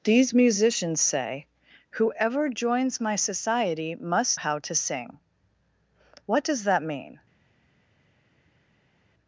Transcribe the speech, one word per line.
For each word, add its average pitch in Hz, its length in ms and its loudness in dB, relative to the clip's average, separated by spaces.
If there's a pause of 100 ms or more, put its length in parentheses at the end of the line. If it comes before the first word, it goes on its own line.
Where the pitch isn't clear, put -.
These 240 300 4
musicians 214 640 4
say: 131 460 -2 (460)
"Whoever 240 580 0
joins 240 500 -2
my 214 180 -2
society 185 760 -2
must 175 480 -2
how 151 260 -2
to - 140 -10
sing!" 127 460 -6 (1040)
What 254 220 0
does 262 180 -2
that 185 180 2
mean? 131 380 -8 (2000)